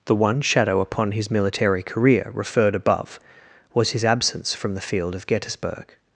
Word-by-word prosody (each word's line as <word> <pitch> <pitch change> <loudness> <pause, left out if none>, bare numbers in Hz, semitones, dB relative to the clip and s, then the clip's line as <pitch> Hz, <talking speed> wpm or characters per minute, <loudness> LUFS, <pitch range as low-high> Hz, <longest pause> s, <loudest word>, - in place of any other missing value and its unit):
The 110 - +3
one 110 +5 +2
shadow 105 -9 +3
upon 100 +2 -2
his 105 0 -4
military 100 -2 +1
career, 120 +4 +2
referred - - +1
above, - - -1 0.5
was 115 -2 +2
his 120 - -3
absence 115 +1 +1
from 100 - -5
the 95 - -7
field 90 -2 -4
of 95 - -12
Gettysburg. - - -5
110 Hz, 165 wpm, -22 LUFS, 95-115 Hz, 0.5 s, The